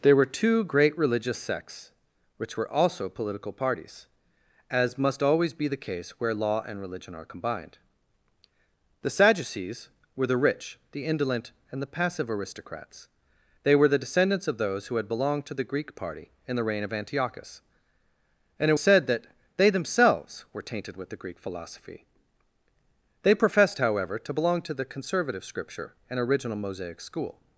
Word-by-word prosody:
There 140 - +9
were 140 0 +6
two 225 +11 +2
great 150 -3 +4
religious 120 - 0
sects - - -7 0.5
which - - -8
were 110 - -3
also 175 +4 +2
political 105 -2 -7
parties, 130 +3 -4 0.6
as 125 +1 +1
must 135 0 0
always 160 +3 +4
be 150 - -3
the 140 -1 -6
case 85 -1 -7
where 115 -2 -2
law 105 +1 -1
and 105 -4 -10
religion 90 -2 -11
are 80 0 -13
combined. 115 +5 -6 1.2
The - - -2
Sadducees - - +3 0.3
were 130 -1 0
the 125 -1 +2
rich, 140 - 0
the 140 -1 -8
indolent, 135 -7 -1 0.2
and 135 +1 -7
the 140 - -8
passive 175 -6 -1
aristocrats; 100 -3 -9 0.5
they 145 0 +7
were 145 0 +7
the 140 - +4
descendants 180 +7 +1
of 155 - -1
those 100 0 -3
who 120 - -4
had 110 -2 -2
belonged 140 +5 -1
to 150 - -8
the 135 -2 -4
Greek 145 +1 -5
party - - -10 0.2
in 125 - -3
the 120 - 0
reign 105 -1 -2
of 105 +1 -5
Antiochus, 105 -1 -4 1.0
and 155 +1 +3
it 150 - +4
said 195 +4 +7
that 120 -2 -1 0.3
they 200 +3 +7
themselves 205 +6 +3
were - - -10
tainted - - -8
with - - -11
the - - -10
Greek - - -12
philosophy. - - -11 1.2
They 205 - +8
professed, 205 -4 +5
however, 105 -7 0
to 145 - -8
belong 170 +2 +2
to 155 -2 -6
the 135 -1 -4
conservative 135 - -4
Scripture - - -9 0.2
and 125 - -3
original 120 -3 0
Mosaic 95 -4 -8
school. - - -8
135 Hz, 170 wpm, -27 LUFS, 110-155 Hz, 1.2 s, There